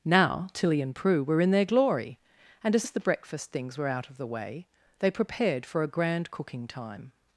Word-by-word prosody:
Now 180 0 +5
Tilly 160 -7 +2
and 130 -1 -5
Prue 180 -4 +3
were 160 +4 +3
in 180 +2 +5
their 200 +1 +5
glory, 260 +6 +2 0.4
and 220 0 +3
as 235 - +4
as 260 - -5
the - - -3
breakfast 170 -5 -3
things 130 -3 -7
were 145 -2 -2
out 130 -2 -4
of 135 - -20
the 135 - -7
way, 115 - -8 0.3
they 195 0 +3
prepared 195 - -1
for 165 -2 -2
a - - 0
grand 170 +1 -1
cooking 130 -5 -10
time. 120 +2 -12
160 Hz, 210 wpm, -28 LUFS, 130-190 Hz, 0.4 s, Now